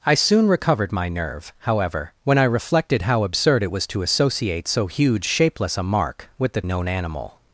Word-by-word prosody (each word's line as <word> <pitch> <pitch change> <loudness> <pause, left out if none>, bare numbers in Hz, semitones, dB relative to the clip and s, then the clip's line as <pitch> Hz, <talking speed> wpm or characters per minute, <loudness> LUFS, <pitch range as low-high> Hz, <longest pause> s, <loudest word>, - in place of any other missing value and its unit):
I 150 0 +5
soon 215 +8 +5
recovered 160 - +1
my 90 -4 -3
nerve, 80 -3 -7
however, 105 -7 -2
when 140 0 +4
I - - +6
reflected 135 +3 0
how 120 -4 +1
absurd 120 - +2
it 100 - -2
was 100 -3 -2
to 100 - -5
associate 100 - 0
so 115 -5 0
huge 120 - 0
shapeless 160 0 +1
a 100 - -3
mark 100 +3 -3
with 130 -4 -2
the 110 - -1
known 90 0 -4
animal. 90 -4 -6
110 Hz, 190 wpm, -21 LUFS, 90-140 Hz, -, I